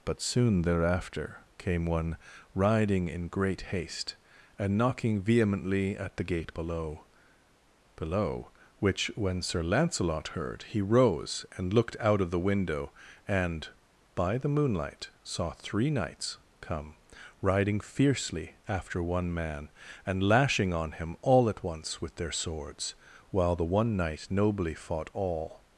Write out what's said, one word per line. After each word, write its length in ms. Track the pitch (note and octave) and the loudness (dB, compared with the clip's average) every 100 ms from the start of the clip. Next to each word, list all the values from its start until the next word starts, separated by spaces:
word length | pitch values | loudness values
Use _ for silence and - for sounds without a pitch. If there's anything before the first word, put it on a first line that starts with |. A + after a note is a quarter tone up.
But 180 | - D#2 | -4 -4
soon 420 | - B2 A#2+ F#2+ | 0 2 4 4
thereafter 800 | E2+ E2+ E2+ F2+ - - D2 - - - | 4 4 2 2 -2 -8 -10 -12 -20 -8
came 280 | - E2+ | -2 0
one 320 | E2+ E2 E2 D#2+ - - - | 0 0 -2 -6 -12 -20 -8
riding 520 | F#2+ G2 A2 G#2 F#2+ F2 | 0 2 4 2 2 0
in 200 | E2+ E2+ | -4 -6
great 340 | G2 F#2+ E2+ | -2 -2 -2
haste, 540 | - F#2+ - - - - _ - - - | -6 -6 -6 -8 -10 -12 _ -20 -20 -4
and 200 | G2+ G2+ | 0 2
knocking 440 | B2 B2+ A#2 G#2 | 2 0 -2 0
vehemently 760 | G2 A#2 G#2 G2+ F2+ G2 F#2+ | 4 4 4 2 0 0 0
at 220 | G2+ G2 - | -2 -6 -6
the 60 | |
gate 320 | F2+ E2+ D#2+ | -2 -2 -4
below 520 | - E2 E2 D#2+ D2+ - _ _ _ _ _ _ _ _ - | -8 -6 -4 -6 -10 -16 _ _ _ _ _ _ _ _ -8
below, 560 | D#2+ F#2 F#2 B1 - - - _ | -2 0 0 -4 -10 -20 -20 _
which 340 | G2+ - - - | 0 2 -4 -2
when 260 | G2 F#2 | -2 -2
Sir 180 | - F2+ | -2 -2
Lancelot 680 | E2 G#2+ E3+ - F2 D#2 - | 2 2 2 2 0 0 -4
heard, 340 | F#2 C2 G#1+ | -6 -6 -8
he 180 | - G#2+ | -4 -2
rose 640 | G2 A#2+ B2 D2+ G1+ - - - | 4 6 6 2 -6 -10 -10 -6
and 160 | F2+ | 2
looked 240 | A2 A2+ - | 2 2 0
out 220 | A2+ G#2 | 2 2
of 100 | F2 | 2
the 80 | F2 | 2
window, 540 | F#2+ G2+ F2 D2 C#2+ - - - - | 2 0 0 -4 -6 -12 -20 -16 -2
and, 440 | G2 F2+ E2 - - _ _ _ | 0 0 -4 -8 -18 _ _ _
by 220 | - F2+ A#2+ | -2 0 0
the 100 | D3 | 0
moonlight, 640 | D3 D3 F#2 C#2+ - - _ | 2 2 0 -4 -8 -18 _
saw 260 | - - E2 | -10 -4 -4
three 400 | - - G#2 C#3 | -6 -4 0 0
knights 460 | C#3+ D#2 - - - _ _ | 0 -4 -6 -10 -10 _ _
come 340 | - D#2+ D2+ - _ - - - | -6 -6 -6 -16 _ -20 -20 -2
riding 400 | F#2+ G2 G2+ G#2 | 2 4 2 0
fiercely 720 | - - C#3 B2 - E2 E2 - - | -4 2 4 4 -2 -8 -10 -14 -6
after 340 | F#2+ - F#2 | -6 -4 -4
one 320 | E2+ F2 F2 | 0 0 0
man, 340 | E2+ D#2+ D2 D2+ - - - - | -2 -4 -6 -12 -18 -20 -10 -4
and 160 | F#2+ | 0
lashing 500 | G2 A2+ C3+ - F#2+ | 6 6 6 2 2
on 200 | E2+ D#2+ | 0 -2
him 240 | - E2 E2+ | -6 -8 -4
all 280 | - B2+ A#2 | 4 6 6
at 120 | G2 | 0
once 400 | F2+ D#2+ - - | -6 -6 -10 -8
with 140 | E2 | -8
their 160 | - E2 | -6 -6
swords, 640 | - F2 D#2+ C#2+ - - - - - - | -4 -4 -6 -8 -8 -10 -10 -20 -20 -2
while 260 | G2+ F2 E2+ | 2 2 2
the 80 | |
one 320 | E2+ G2 A#2 G2+ | 2 2 2 0
knight 320 | E2 D#2 - | -2 -4 -2
nobly 460 | F#2+ G#2+ G2+ E2+ | 2 2 2 -2
fought 340 | F#2+ - E2 D#2 | -4 -6 -6 -6
all. 520 | G#2 F#2+ E2 D#2+ - _ | -4 -2 -2 -6 -12 _